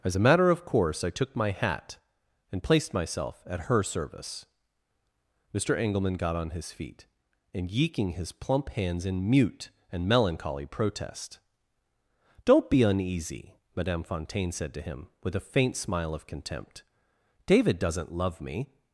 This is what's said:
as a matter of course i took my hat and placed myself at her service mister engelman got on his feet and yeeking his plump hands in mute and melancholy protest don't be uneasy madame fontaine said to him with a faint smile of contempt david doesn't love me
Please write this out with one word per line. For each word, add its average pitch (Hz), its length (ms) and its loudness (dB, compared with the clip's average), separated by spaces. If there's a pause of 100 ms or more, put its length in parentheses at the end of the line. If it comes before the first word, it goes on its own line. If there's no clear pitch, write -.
as 92 140 0
a 95 40 2
matter 170 300 6
of 170 140 0
course 87 400 2
i 87 60 -2
took - 260 -4
my 107 140 0
hat - 480 -4 (540)
and 95 120 -6
placed - 300 2
myself 82 520 -4
at 87 220 -8
her 113 140 4
service - 640 -8 (1040)
mister 104 240 0
engelman 98 380 0
got 85 220 -2
on 82 140 -4
his 87 220 -10
feet - 340 -12 (480)
and 90 160 -4
yeeking 110 440 0
his 85 180 -8
plump - 380 -4
hands 87 340 -4
in 95 240 -2
mute 127 420 2 (220)
and 90 160 -2
melancholy 82 560 0
protest - 760 -6 (1040)
don't - 240 6
be 135 120 6
uneasy 92 760 0 (180)
madame 85 260 -2
fontaine 87 500 -4
said 76 200 -6
to 71 100 -10
him 80 280 -10 (120)
with 92 140 -4
a 92 120 -6
faint 127 280 2
smile 85 380 -4
of 78 120 -10
contempt - 560 -12 (640)
david 185 320 4
doesn't 85 360 -2
love 87 260 -2
me 78 300 -6 (240)